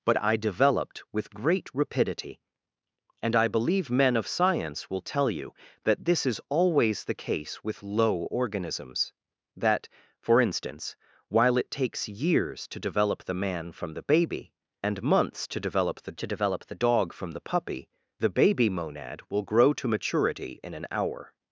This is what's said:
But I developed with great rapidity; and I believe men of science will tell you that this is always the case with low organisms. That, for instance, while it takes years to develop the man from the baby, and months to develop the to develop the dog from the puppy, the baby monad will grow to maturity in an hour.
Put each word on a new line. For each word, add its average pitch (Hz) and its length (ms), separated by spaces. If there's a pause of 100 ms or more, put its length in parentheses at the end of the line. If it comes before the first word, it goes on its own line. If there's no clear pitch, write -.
But - 180
I 110 140
developed 104 760
with - 220
great 156 420
rapidity; 92 640 (800)
and 113 140
I 113 120
believe 127 440
men 127 260
of 107 100
science 123 640
will 95 120
tell 139 280
you 71 240 (300)
that 110 220
this 170 200
is 123 240
always 147 560
the 117 80
case - 500
with 104 200
low 101 480
organisms. 92 840 (420)
That, 107 320 (320)
for 117 220
instance, 78 540 (340)
while 120 260
it - 140
takes - 400
years 104 600
to - 100
develop 98 460
the 90 120
man 90 340
from 82 220
the 78 100
baby, 143 500 (280)
and 98 220
months 143 440
to - 120
develop 92 420
the 85 160
to - 120
develop 101 400
the 90 140
dog 117 320
from 85 220
the 80 140
puppy, 87 420 (300)
the 110 100
baby 123 400
monad 76 600
will 101 140
grow 120 300
to 135 160
maturity 107 720
in 87 100
an 156 200
hour. 92 400 (180)